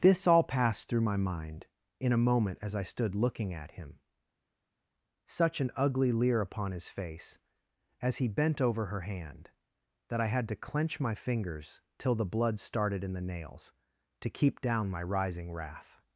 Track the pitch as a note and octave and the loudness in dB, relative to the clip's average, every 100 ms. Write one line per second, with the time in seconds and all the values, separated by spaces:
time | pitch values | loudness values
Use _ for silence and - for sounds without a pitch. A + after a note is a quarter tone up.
0 | F#3 F#3 F3+ E3+ E3 B2+ A#2+ G#2+ - A#2 | 8 6 6 6 4 2 2 2 0 2
1 | A2 G2+ F#2+ E2+ D#2 D#2 - _ _ _ | 2 2 0 0 -6 -8 -14 _ _ _
2 | B2+ A#2 A#2+ A#2+ G#2 F2+ G#2+ G#2 F#2+ - | 2 4 4 4 2 -2 -4 -2 -4 -2
3 | A2+ G2+ A#2+ - G2+ E2+ D2+ - D2 C#2+ | 0 2 0 0 -4 -4 -8 -10 -12 -14
4 | _ _ _ _ _ _ _ _ _ _ | _ _ _ _ _ _ _ _ _ _
5 | _ _ - - E3 - B2+ - C#3 C3 | _ _ -12 0 0 0 -4 0 0 2
6 | C3 A2+ B2 A#2 G2 A2 G2 F2+ - - | 2 4 2 2 0 -2 -4 -4 -6 -6
7 | F2 D#2+ - - _ _ _ _ _ _ | -8 -8 -12 -14 _ _ _ _ _ _
8 | B2+ - B2 G#2 D#3 D3+ B2+ A2 G2+ G2+ | -2 0 0 2 0 2 0 0 -2 -4
9 | F2+ F#2+ D#2 C#2 D2+ _ _ _ _ _ | -4 -6 -8 -12 -20 _ _ _ _ _
10 | _ A#2 A2 B2+ A2 G#2 - D3 D#3 - | _ -2 0 0 -2 -6 -4 -2 -2 -2
11 | B2+ G#2+ - A#2 F#2 D#2 D2+ - _ _ | -2 -2 -2 -2 -2 -6 -10 -14 _ _
12 | C3 A2+ F#2+ A2 A#2 A2 - A#2 G#2 G2 | 0 0 0 2 0 -2 -4 -2 0 -2
13 | F#2+ F#2 F2+ F2 D#2 - - _ _ _ | -4 -4 -4 -6 -8 -12 -16 _ _ _
14 | _ _ A#2 - C#3+ - A#2+ A#2 G2+ F2 | _ _ -8 2 2 2 -2 0 0 -2
15 | F2 G2 F#2+ F2 F2 E2+ D#2 D2+ - - | 0 0 0 -2 -6 -6 -8 -12 -18 -20
16 | _ | _